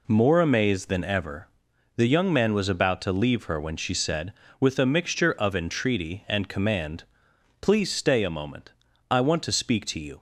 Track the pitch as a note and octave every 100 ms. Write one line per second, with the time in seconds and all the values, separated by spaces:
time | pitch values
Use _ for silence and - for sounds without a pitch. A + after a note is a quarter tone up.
0 | - G#2+ A#2+ E3+ E3 A#2+ G#2+ F#2+ - F#2+
1 | E2 G2 D#2 C#2+ - _ _ _ _ -
2 | A#2+ D#3 F#3+ D3 A2+ G#2 G2 F#2 F#2+ F2+
3 | G2+ F#2 B2 A#2 - D#2+ D#2 D#2+ - F2+
4 | - D#2 F2 - - - C3 C3 C3 D#3
5 | E3+ - E3+ - G#2 F#2 E2 - C3 A2+
6 | D#2+ F#2+ - G#2 F#2+ - G2+ G2+ D2+ E2
7 | - _ _ _ _ _ - G#3+ F3+ -
8 | - B2+ F#2+ D#2 D2 - - _ _ _
9 | _ B2+ C3+ E3 - - - A2 - D#2+
10 | D2+ -